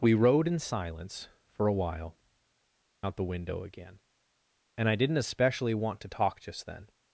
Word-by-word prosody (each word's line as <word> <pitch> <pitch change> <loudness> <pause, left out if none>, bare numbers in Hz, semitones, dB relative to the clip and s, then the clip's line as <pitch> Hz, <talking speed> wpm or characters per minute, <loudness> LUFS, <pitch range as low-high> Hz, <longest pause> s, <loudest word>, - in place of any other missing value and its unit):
We 115 -1 +7
rode 125 +9 +6
in 170 0 +1
silence 90 - -6 0.2
for 105 - -1
a 105 - +4
while. 85 -3 -4 0.8
Out 100 +1 -5
the - - -1
window 90 0 -5
again, 95 0 -16 0.8
and 110 0 +2
I 110 - +5
didn't 135 +7 +2
especially 125 -1 +2
want 110 -1 -3
to - - -12
talk - - 0
just - - -10
then. - - -14
105 Hz, 170 wpm, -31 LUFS, 90-125 Hz, 0.8 s, We